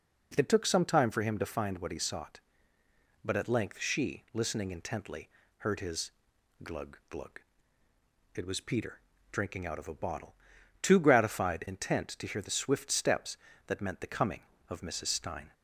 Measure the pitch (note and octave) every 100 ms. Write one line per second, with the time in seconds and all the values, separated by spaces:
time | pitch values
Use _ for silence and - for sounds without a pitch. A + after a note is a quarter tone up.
0 | _ _ _ - C3+ G#3+ - F#3+ F3 D#3+
1 | A#2 A2+ G#2+ G#2 F#2+ - G#2 F2+ E2+ E2
2 | - F2 D2 - _ _ _ _ _ _
3 | _ _ G#2+ G#2 G2+ A#2+ G2 - - -
4 | A2 C#2+ _ A2 A#2 A2+ F#2+ E2+ - G#2+
5 | - D#2 - _ _ _ A2 G2 F#2 D#2+
6 | - _ _ _ _ _ F2+ D#2+ C#2+ C#2+
7 | _ D2 C2 - _ _ _ _ _ _
8 | _ _ _ - F2+ F#2 - A#2+ - -
9 | _ _ _ - G2+ F#2+ F2 D2+ D#2 D#2
10 | F#2 D2+ - _ - - - _ - F#3+
11 | D3+ B2 G#2+ - F#2 D#2+ - F#2 - C3
12 | - - G2+ A2 - - - C3+ - -
13 | - G#2+ - - - - - F#2+ G2 E2+
14 | - - A2+ C#2+ - _ _ F2+ F2 -
15 | - - F#2 D2 D2 _